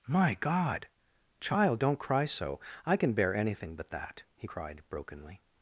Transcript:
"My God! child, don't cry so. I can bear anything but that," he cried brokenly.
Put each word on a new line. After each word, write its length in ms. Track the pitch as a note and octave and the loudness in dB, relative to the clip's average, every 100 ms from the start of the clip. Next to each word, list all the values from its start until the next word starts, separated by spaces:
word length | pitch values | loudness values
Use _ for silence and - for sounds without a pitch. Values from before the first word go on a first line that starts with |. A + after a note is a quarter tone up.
| - | 2
"My 260 | E3+ C#3 | 4 4
God! 540 | F#2 C#3+ F3 E3 - - _ _ _ _ _ | 2 0 2 0 -2 -8 _ _ _ _ _
child, 380 | - G#3 G3+ A2+ | 0 4 4 4
don't 220 | C3+ C#3+ | 2 0
cry 260 | - C3+ | 2 2
so. 340 | D3+ - D2 C#2 - - - | 2 -2 -4 -6 -10 -8 0
I 100 | F#3 | 2
can 160 | C#3+ | 2
bear 220 | G#2+ F#2 | 4 2
anything 400 | G2+ G#2+ G2+ E2+ | 2 0 -2 -8
but 140 | D#2+ - | -10 -8
that," 340 | D#2 - - - | -8 -8 -14 -20
he 120 | _ | _
cried 400 | - - D#2 D2+ - | -10 -8 -10 -12 -10
brokenly. 520 | D2+ C#2+ D2 D2+ F#2+ _ _ | -10 -8 -14 -14 -18 _ _